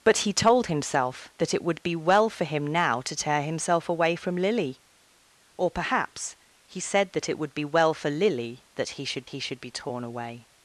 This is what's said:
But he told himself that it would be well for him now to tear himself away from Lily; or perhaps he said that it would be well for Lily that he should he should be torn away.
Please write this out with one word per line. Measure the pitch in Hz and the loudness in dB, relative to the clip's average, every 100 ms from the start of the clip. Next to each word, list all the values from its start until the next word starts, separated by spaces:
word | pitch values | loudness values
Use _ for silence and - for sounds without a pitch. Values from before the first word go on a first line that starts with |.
But | - 202 | 4 2
he | 214 | 0
told | 185 226 247 226 | 4 6 6 4
himself | 151 - 143 127 - - - | -2 0 0 0 -4 -18 -4
that | 160 | -2
it | - | 0
would | 170 160 | -2 -2
be | 180 | -4
well | 165 160 202 220 | -2 4 6 4
for | - | 0
him | 156 151 | -2 -2
now | 147 165 160 120 | 0 0 2 0
to | - | -4
tear | 151 151 147 | -4 0 0
himself | 147 160 - 170 - | 0 -4 0 0 2
away | 165 165 | 2 2
from | 170 190 | 2 -2
Lily; | 180 185 233 147 131 _ _ _ _ _ _ _ - | 0 0 0 -2 -6 _ _ _ _ _ _ _ -4
or | 180 | -2
perhaps | 180 - 247 - - - - _ _ | -2 0 -2 -2 -8 -12 -12 _ _
he | _ 185 | _ -10
said | - 202 196 | 0 0 2
that | 165 - | -2 -4
it | - | -4
would | 151 | -4
be | - | -6
well | 147 165 160 | 0 4 4
for | 151 151 | 2 -2
Lily | 147 202 131 117 123 _ | 2 2 0 -6 -10 _
that | - - | -6 -6
he | - | -6
should | 135 139 | -6 -8
he | 123 - | -8 -10
should | - 131 | -8 -10
be | 123 | -10
torn | - - 123 | -10 -8 -8
away. | 120 120 117 120 113 _ | -8 -8 -10 -12 -20 _